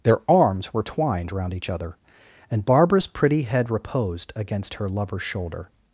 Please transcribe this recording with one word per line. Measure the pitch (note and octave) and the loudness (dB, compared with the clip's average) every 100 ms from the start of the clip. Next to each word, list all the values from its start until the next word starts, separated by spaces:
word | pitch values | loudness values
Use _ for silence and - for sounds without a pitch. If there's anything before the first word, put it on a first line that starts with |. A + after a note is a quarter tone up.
Their | A#2+ A2 - | 4 4 4
arms | F3+ C3 F#2+ - | 4 4 2 -4
were | A2+ | -4
twined | - - D#3 F#2 F2 | -4 -2 -2 -2 -4
round | G2 F2+ | -4 -4
each | F#2 - | -6 -6
other, | F2 E2+ - _ _ _ _ _ | -6 -6 -12 _ _ _ _ _
and | A2 | -2
Barbara's | G2+ C3 F3 F#3+ - | 4 6 6 4 0
pretty | - C#3+ D3+ | 0 2 2
head | A#2+ B2+ A#2 | 0 -2 0
reposed | A2 - C3+ G2+ E2+ - | -4 -4 -4 -2 -4 -10
against | - G#2 G#2 - - | -10 -6 -4 -4 -6
her | G2+ | -4
lover's | G2+ G2+ F#2+ | -4 -4 -6
shoulder. | - G2+ F2 E2+ F#2 _ _ | -6 -6 -6 -8 -12 _ _